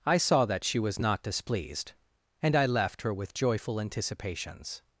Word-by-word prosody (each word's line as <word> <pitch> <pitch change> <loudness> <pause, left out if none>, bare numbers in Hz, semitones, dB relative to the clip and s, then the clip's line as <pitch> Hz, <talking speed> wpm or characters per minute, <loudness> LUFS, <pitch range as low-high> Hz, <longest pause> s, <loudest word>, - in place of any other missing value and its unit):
I 170 +4 +6
saw 130 -6 +6
that 95 -4 -2
she 120 - +2
was 105 -3 -1
not 105 -4 +1
displeased; - - -4 0.5
and 155 0 +3
I 140 -2 +6
left 125 -2 0
her 110 -3 0
with 100 -1 -8
joyful 115 -3 0
anticipations. 105 -1 -5
115 Hz, 170 wpm, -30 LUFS, 105-130 Hz, 0.5 s, I